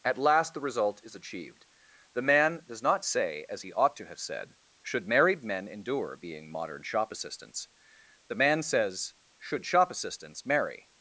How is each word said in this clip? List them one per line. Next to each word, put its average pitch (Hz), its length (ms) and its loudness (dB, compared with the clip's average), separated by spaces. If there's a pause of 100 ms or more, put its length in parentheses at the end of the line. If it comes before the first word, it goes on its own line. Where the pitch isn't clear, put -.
At 127 140 0
last 151 360 4
the 151 80 -6
result 113 420 0
is 107 120 -18
achieved. 87 520 -12 (460)
The 123 80 0
man 147 460 6
does 113 140 -10
not 175 240 2
say 78 440 0
as 101 120 -8
he 95 140 -14
ought 123 240 4
to 98 80 -14
have 85 140 -14
said, - 360 -8 (260)
"Should 104 260 -4
married 147 360 4
men 98 240 -4
endure 101 480 -6
being 78 380 -12
modern 78 320 -8
shop 110 280 -2
assistants?" - 560 -12 (600)
The 113 80 -6
man 147 280 2
says, 104 520 -2 (240)
"Should - 260 -6
shop 180 260 4
assistants - 540 -10
marry?" 117 560 -2